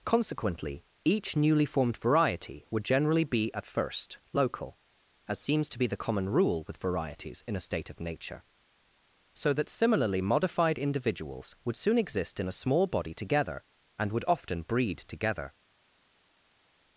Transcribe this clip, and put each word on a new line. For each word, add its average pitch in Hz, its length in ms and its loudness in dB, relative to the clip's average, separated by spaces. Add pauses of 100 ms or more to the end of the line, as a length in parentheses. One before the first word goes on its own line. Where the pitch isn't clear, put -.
Consequently 107 760 0 (200)
each 202 320 0
newly 151 300 4
formed 123 320 0
variety 131 720 0
would 110 140 -2
generally 151 400 2
be 113 320 0
at 104 100 -6
first - 540 -4 (140)
local, 120 440 -2 (500)
as 104 120 0
seems 151 300 2
to - 100 -6
be 123 80 2
the 104 100 -4
common 98 320 -2
rule 107 380 2
with - 100 -12
varieties 80 720 -4
in 110 80 -4
a 92 100 0
state - 260 -4
of - 80 -16
nature; 82 440 -8 (920)
so 147 180 0
that 143 160 0
similarly 123 540 4
modified 160 560 2
individuals 113 840 -2
would 120 140 0
soon 226 220 4
exist - 400 0
in 92 80 0
a 92 120 0
small 170 280 2
body 82 260 -2
together, 98 500 -2 (360)
and 104 120 0
would 113 160 -2
often 90 360 -2
breed 113 340 0
together. 82 560 -4 (1400)